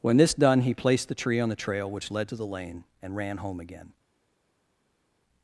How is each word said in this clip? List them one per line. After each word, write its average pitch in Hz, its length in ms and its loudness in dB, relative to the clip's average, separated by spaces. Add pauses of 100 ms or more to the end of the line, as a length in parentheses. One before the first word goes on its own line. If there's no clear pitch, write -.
When 117 160 4
this 160 160 8
done 131 280 6
he 123 120 0
placed 131 340 2
the 131 80 -6
tree 120 240 -2
on 117 100 0
the 107 60 -2
trail 101 340 -6
which 101 220 -10
led 107 180 -4
to 120 60 -8
the 110 100 -8
lane, 90 380 -10 (180)
and 95 140 -10
ran 101 220 -6
home 95 220 -8
again. 85 340 -16 (1500)